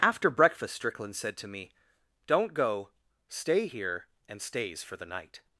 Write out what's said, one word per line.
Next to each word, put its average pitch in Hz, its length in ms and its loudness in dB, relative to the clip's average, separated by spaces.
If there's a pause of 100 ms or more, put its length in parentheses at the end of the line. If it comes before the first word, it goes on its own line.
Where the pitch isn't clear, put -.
After 196 300 4
breakfast 151 440 4
Strickland 110 400 -4
said 107 240 -4
to 107 100 -12
me, 98 240 -10 (540)
'Don't 185 280 2
go. 110 380 0 (360)
Stay 190 400 2
here, 95 400 -4 (200)
and 104 140 -10
stays 98 400 -4
for 95 160 -12
the 90 80 -10
night. 85 340 -10 (200)